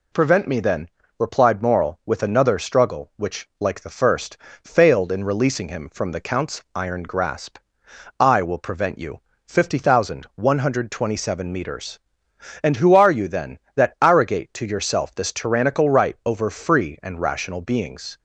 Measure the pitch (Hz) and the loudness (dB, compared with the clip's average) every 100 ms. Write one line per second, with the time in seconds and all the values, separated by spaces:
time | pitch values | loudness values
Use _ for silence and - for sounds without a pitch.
0 | _ - 151 185 190 127 104 82 82 _ | _ -2 2 2 2 -2 0 -2 -6 _
1 | _ _ 113 - 120 104 117 110 78 - | _ _ -4 4 4 4 2 2 0 -4
2 | - 107 101 113 131 95 - 127 123 76 | -6 -2 0 2 2 0 0 2 2 -2
3 | 71 - 101 - - _ 101 - - - | -14 -8 -8 -8 -18 _ -4 -4 -14 0
4 | 127 80 - - - - - - 170 113 | 0 0 -6 -18 -20 -20 -2 4 6 4
5 | 90 95 98 101 131 131 85 85 71 - | 0 -4 -2 0 0 -2 -8 -10 -12 -6
6 | 98 82 - 123 151 - _ 90 92 90 | -6 -6 -4 -4 -4 -10 _ -8 -6 -8
7 | 85 92 87 65 - - _ _ _ - | -4 -2 -2 -6 -16 -20 _ _ _ -20
8 | - _ 131 117 87 87 - 87 98 - | -20 _ 2 2 0 -6 -8 -6 -6 -6
9 | 76 - _ _ _ - 170 131 - 127 | -12 -14 _ _ _ 0 0 0 4 2
10 | 101 71 - - 120 143 147 123 117 - | 2 -10 -14 -2 0 2 0 -2 -6 -4
11 | 110 107 - 90 90 90 80 64 - - | -4 -4 -4 -6 -6 -6 -8 -10 -12 -16
12 | _ _ _ _ - - 156 123 175 190 | _ _ _ _ -20 -4 -2 2 6 8
13 | 202 131 92 87 71 - _ - 123 _ | 6 4 -2 -4 -6 -14 _ 0 0 _
14 | 156 175 113 95 - - 110 101 - 98 | 4 4 2 -2 -6 -10 -6 -4 -2 -2
15 | 78 - 95 - 117 117 131 139 151 135 | -4 -6 -8 -6 -2 0 0 2 4 4
16 | 98 - 117 113 107 - - 151 80 73 | 2 -2 -6 -2 -4 -4 0 2 2 -8
17 | 95 85 82 71 - 90 90 123 80 62 | -12 -4 -4 -4 -8 -8 -2 -2 -2 -10
18 | - - | -16 -16